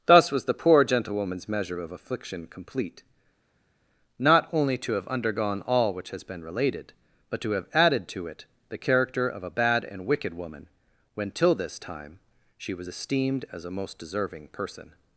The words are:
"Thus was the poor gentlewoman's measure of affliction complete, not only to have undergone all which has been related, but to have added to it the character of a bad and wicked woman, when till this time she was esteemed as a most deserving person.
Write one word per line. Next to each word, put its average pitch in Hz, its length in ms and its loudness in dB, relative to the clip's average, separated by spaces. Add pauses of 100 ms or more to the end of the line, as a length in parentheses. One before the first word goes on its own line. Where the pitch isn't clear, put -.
"Thus 170 240 10
was 139 140 0
the 127 100 0
poor 156 280 8
gentlewoman's 104 640 -2
measure 92 300 -4
of 82 120 -8
affliction 87 560 -10
complete, 90 560 -10 (1160)
not 151 340 6
only 139 260 2
to - 140 -4
have 95 140 -2
undergone 107 560 -2
all 120 300 2
which 90 180 -10
has 92 120 -10
been 90 200 -10
related, 87 500 -4 (360)
but 117 120 -6
to 110 100 -4
have 98 220 -2
added 151 360 4
to 87 180 -6
it - 180 -14 (240)
the - 80 -10
character 127 500 0
of 98 160 -8
a 90 60 -8
bad 117 340 0
and 92 220 -10
wicked 110 280 -2
woman, 82 360 -10 (460)
when 101 160 -4
till 170 240 4
this 92 240 -6
time 76 400 -14 (380)
she - 160 -8
was 90 160 -8
esteemed 135 640 -2
as 85 140 -10
a 87 60 -8
most 95 280 -8
deserving 82 500 -6
person. 80 460 -10 (220)